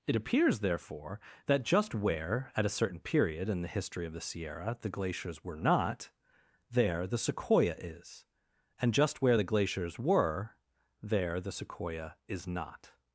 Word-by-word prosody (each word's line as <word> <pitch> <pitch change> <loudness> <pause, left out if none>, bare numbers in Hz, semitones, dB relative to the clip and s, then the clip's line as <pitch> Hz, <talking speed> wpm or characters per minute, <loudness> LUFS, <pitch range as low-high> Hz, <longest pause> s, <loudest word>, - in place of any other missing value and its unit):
It - - +2
appears, 130 - +3
therefore, 85 -1 -4 0.3
that 140 -2 +4
just 205 - +3
where, 105 +4 -1
at 110 - +2
a 105 0 0
certain 90 -4 0
period 85 +3 +1
in 95 -5 -1
the 85 - -4
history 95 -2 -4
of 80 - -9
the 85 - -9
Sierra, 85 +8 -5
the 110 - -3
glaciers 90 -4 -5
were 90 -4 -8
not, - - +2 0.6
there 100 -8 +2
the 105 +6 -1
Sequoia - - +3
is, 85 0 -13 0.5
and 120 -2 +3
just 150 +5 +3
where 125 -3 +6
the 105 - +4
glaciers 95 -4 0
were, 95 +8 +2 0.5
there 95 -5 0
the - - -6
Sequoia 80 -1 -7
is 95 -3 -6
not. 90 -4 -8
95 Hz, 160 wpm, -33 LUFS, 85-110 Hz, 0.6 s, where